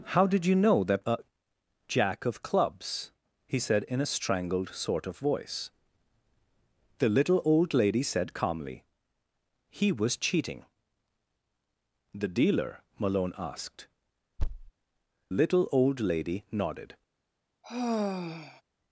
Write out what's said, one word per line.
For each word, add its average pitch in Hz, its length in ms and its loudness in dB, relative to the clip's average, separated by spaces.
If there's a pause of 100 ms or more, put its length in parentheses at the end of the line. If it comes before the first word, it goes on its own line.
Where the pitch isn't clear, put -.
"How 190 220 4
did 180 180 0
you 185 100 4
know 190 280 4
that 98 240 0
a 117 120 0 (680)
Jack 101 360 0
of - 180 -4
clubs?" - 680 -2 (360)
he 131 120 -2
said 107 260 2
in 127 160 -2
a 143 60 0
strangled 92 680 -2
sort 87 320 -4
of 90 120 -8
voice. - 520 -4 (1300)
The 120 100 4
little 147 360 4
old 156 280 4
lady 110 300 2
said 90 300 -4
calmly: 78 520 -6 (840)
"He 202 220 0
was 120 260 0
cheating." - 480 -4 (1500)
"The 101 160 -4
dealer?" 101 540 0 (160)
Malone 95 380 0
asked. - 500 -10 (1400)
Little 160 420 2
old 131 280 2
lady 85 500 0
nodded. 85 460 -6 (2000)